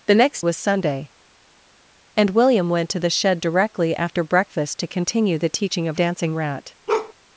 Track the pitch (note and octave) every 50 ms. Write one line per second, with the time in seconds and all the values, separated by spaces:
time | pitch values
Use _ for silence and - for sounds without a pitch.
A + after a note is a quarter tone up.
0 | _ - G#3 G#3+ B3 C#4+ - - - E3+ E3 - - G3+ G3+ G3 - - C#3 C3+
1 | D3 - _ _ _ _ _ _ _ _ _ _ _ _ _ _ _ _ _ _
2 | _ _ _ A3 G#3 G3 F#3 A3 B3 C4 B3+ G3+ F3 E3+ E3+ E3+ E3+ - - F3+
3 | E3 E3+ - - - G3 F#3 E3+ F#3+ E3+ D#3+ F3+ G3+ A3 - - E3+ E3 D#3+ -
4 | E3 E3+ _ F3 E3 D#3 F3+ F3+ G3+ _ - E3+ D3 C#3+ - - - - - F#3+
5 | F3 - - A3+ A3 G3+ E3+ D#3 E3+ D#3+ - - G3+ F#3 - F3 E3 E3 D3+ F3
6 | F3 F3 F3 - F3 D#3+ D#3+ D#3+ D#3 D3 C#3 - - - - _ _ - A4 A4
7 | - - - _ _ _ _